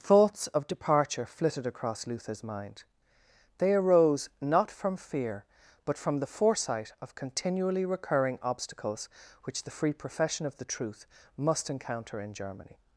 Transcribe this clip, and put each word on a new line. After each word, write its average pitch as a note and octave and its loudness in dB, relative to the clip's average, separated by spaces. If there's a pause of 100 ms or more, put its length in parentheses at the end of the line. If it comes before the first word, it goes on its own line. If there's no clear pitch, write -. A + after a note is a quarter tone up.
Thoughts G#3 6
of C#3+ 0
departure D3 2
flitted D3 -2
across A2+ -4
Luther's A2+ -8
mind. G#2 -10 (720)
They F#3+ 4
arose F3 6 (100)
not E3 2
from F#3+ -4
fear, A2+ -6 (400)
but D3 0
from D3 -2
the C#3 -4
foresight C3+ 0 (100)
of - -12
continually F#3 -2
recurring C#3+ 0
obstacles - -4 (340)
which - -8
the - -12
free D3+ -2
profession D#3 -4
of C#3 -6
the B2+ -10
truth - -8 (280)
must D3 -2
encounter A#2+ -8
in G#2 -10
Germany. G2 -12 (200)